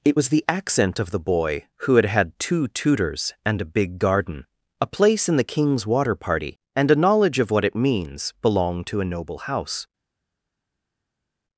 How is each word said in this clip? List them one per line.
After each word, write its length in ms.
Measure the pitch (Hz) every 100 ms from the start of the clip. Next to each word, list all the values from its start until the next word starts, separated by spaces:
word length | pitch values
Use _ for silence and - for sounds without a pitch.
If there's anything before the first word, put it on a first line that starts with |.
It 140 | 147
was 140 | 147 127
the 160 | 151 -
accent 540 | 180 - - 98 90
of 100 | 90
the 80 | 95
boy 460 | 82 87 80 73 - _
who 140 | -
had 100 | 123
had 340 | 104 107 85 _
two 280 | - 175 127
tutors 680 | - 151 131 82 76 - -
and 200 | 107 104
a 20 |
big 320 | 82 107 95 90
garden, 480 | 98 98 95 73 - _ _ _
a 60 |
place 420 | 117 - 208 220 -
in 100 | 151
the 60 |
King's 440 | 117 - 147 135 104
water 280 | 123 131
party, 440 | 95 - 80 71 - _
and 160 | 131 143
a 40 |
knowledge 440 | 147 180 214 196 131
of 100 | 110
what 160 | 104
it 100 | 104
means 600 | 110 135 113 78 69 - _
belong 420 | 117 98 87 87
to 160 | 87 104
a 40 |
noble 340 | 92 87 82 82
house. 480 | - 131 - - - _ _ _ _ _ _ _ _ _ _ _ _ _ _ _ _